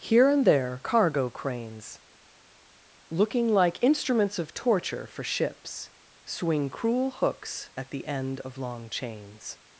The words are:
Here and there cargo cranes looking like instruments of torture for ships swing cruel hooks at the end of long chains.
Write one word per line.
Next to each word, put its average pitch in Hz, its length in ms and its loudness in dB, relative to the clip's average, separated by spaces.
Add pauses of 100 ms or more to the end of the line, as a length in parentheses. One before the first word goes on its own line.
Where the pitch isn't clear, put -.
Here 247 300 6
and 285 140 4
there 131 380 4
cargo 151 460 2
cranes 117 680 -8 (1120)
looking 220 380 2
like 185 340 4
instruments 240 560 2
of 160 160 -6
torture 175 520 0
for - 180 -10
ships - 680 -6 (340)
swing 151 440 -2
cruel 247 420 0
hooks - 680 -4
at 135 140 -10
the 135 120 -8
end 135 380 -4
of 131 160 -10
long 120 320 -8
chains. 107 680 -10 (220)